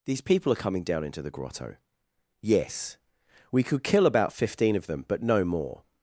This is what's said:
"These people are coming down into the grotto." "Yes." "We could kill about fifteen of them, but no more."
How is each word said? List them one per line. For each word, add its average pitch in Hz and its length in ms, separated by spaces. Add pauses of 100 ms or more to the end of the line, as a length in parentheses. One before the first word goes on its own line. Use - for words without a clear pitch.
"These 135 160
people 185 300
are 113 40
coming 95 280
down 82 200
into 73 180
the 71 100
grotto." 64 460 (640)
"Yes." - 560 (540)
"We 131 120
could 139 200
kill 196 240
about 110 260
fifteen 110 440
of 85 100
them, 71 220
but - 140
no 107 220
more." 80 380 (200)